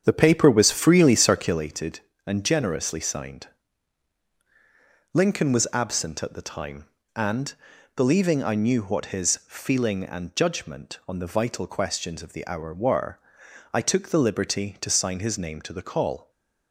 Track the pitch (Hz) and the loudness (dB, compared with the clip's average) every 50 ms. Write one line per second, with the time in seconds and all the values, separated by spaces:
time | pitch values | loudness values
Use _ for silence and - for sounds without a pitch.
0 | _ - - - 165 160 160 - - 147 113 107 104 - - - - 160 175 180 | _ 2 4 6 6 6 6 8 6 8 8 8 4 4 2 4 4 6 6 8
1 | 170 139 113 - - - 101 - - - 87 80 78 76 - - 80 82 - - | 8 6 6 6 6 4 4 2 2 -2 -2 -2 -4 -6 -8 -6 -8 -8 -8 -10
2 | _ _ _ _ _ 95 101 101 101 - 160 156 127 95 80 69 - - - 80 | _ _ _ _ _ -4 -4 -2 0 0 0 0 0 -2 -4 -4 -4 -6 -6 -6
3 | - - - 76 67 67 67 64 - - _ _ _ _ _ _ _ _ _ _ | -6 -6 -6 -6 -10 -10 -14 -18 -20 -20 _ _ _ _ _ _ _ _ _ _
4 | _ _ _ _ _ _ _ _ _ _ _ _ _ _ _ _ _ _ _ _ | _ _ _ _ _ _ _ _ _ _ _ _ _ _ _ _ _ _ _ _
5 | _ _ - 165 185 202 190 - 180 143 123 120 - - - 120 120 110 - - | _ _ 2 4 4 4 2 2 2 2 4 2 2 2 0 -2 -2 -2 -2 -4
6 | - 80 78 - - - - - - - - 85 78 73 71 71 76 _ _ _ | -4 -6 -8 -8 -8 -8 -10 -12 -12 -10 -10 -8 -10 -10 -10 -14 -18 _ _ _
7 | _ _ _ 110 110 101 107 127 139 - - _ - - - - _ _ _ - | _ _ _ -2 -2 0 0 -2 -4 -8 -10 _ -20 -20 -20 -20 _ _ _ 0
8 | 131 127 160 196 190 175 160 139 78 101 107 107 104 117 127 120 101 95 104 82 | 2 4 4 4 2 2 0 0 0 0 0 0 2 2 0 0 0 -2 -4 -4
9 | - - - 95 90 - - - _ _ - - - - 135 127 120 110 101 95 | -4 -4 -6 -4 -2 -2 -2 -2 _ _ -18 -10 -2 -2 0 0 0 0 -2 -4
10 | 92 - - 90 90 85 _ - 156 175 165 - - 80 71 67 69 _ - - | -6 -8 -8 -10 -10 -8 _ 0 0 0 0 -4 -10 -10 -14 -14 -14 _ -18 -14
11 | _ - 92 90 90 87 - 107 113 120 - - 92 - - - 98 85 - - | _ -8 -6 -6 -6 -2 -2 -2 -2 -2 -4 -8 -8 -6 -4 -4 -2 -2 -4 -6
12 | - 90 82 80 82 78 - 80 - - 87 80 80 80 80 90 107 131 107 - | -6 -8 -10 -10 -14 -12 -12 -12 -10 -8 -8 -8 -8 -10 -8 -2 0 0 0 0
13 | - - - _ _ _ _ _ - - - - - _ - 117 - - - 190 | -2 -6 -12 _ _ _ _ _ -20 -20 -20 -20 -12 _ -2 -2 0 0 -2 -2
14 | - - - 165 131 110 90 - 98 - - - 101 101 92 _ - 107 - - | -2 0 2 2 2 2 2 0 -4 -2 -4 -6 -6 -8 -8 _ -4 -2 -2 -2
15 | - 95 92 90 101 113 107 104 90 80 78 78 - - 82 90 - - - 170 | 0 -2 -6 -4 -4 -4 -4 -4 -6 -8 -8 -10 -12 -10 -12 -10 -10 -4 -4 -2
16 | 135 80 65 - - _ _ _ _ _ _ _ _ _ | -2 -2 -4 -8 -12 _ _ _ _ _ _ _ _ _